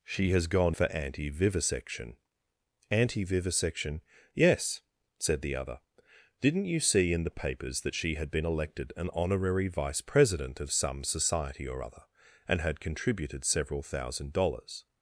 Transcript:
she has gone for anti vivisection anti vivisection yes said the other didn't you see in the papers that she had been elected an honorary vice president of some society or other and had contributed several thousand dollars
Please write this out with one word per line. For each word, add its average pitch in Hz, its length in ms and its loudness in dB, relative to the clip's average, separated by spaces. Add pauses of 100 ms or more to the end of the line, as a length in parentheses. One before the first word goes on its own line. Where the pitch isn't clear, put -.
she 95 280 2
has 87 160 4
gone 87 260 4
for 82 220 2
anti 73 380 -4
vivisection 76 880 -2 (720)
anti 110 320 2
vivisection 87 760 0 (300)
yes - 500 2 (360)
said 73 240 0
the 69 140 -4
other 65 240 -8 (600)
didn't 170 260 2
you 170 120 -2
see 92 340 4
in 85 120 2
the - 160 -4
papers 65 400 -4
that - 160 -4
she 80 180 -2
had 76 160 -4
been 80 160 0
elected 78 500 -2
an 87 180 -4
honorary 92 540 0
vice 73 340 -4
president 85 580 2
of 71 120 -6
some 69 300 -2
society 71 680 -2
or 64 140 -6
other 58 220 -12 (440)
and 87 140 2
had 78 200 0
contributed 80 640 -2
several 73 360 0
thousand 69 540 -6
dollars 82 500 0 (160)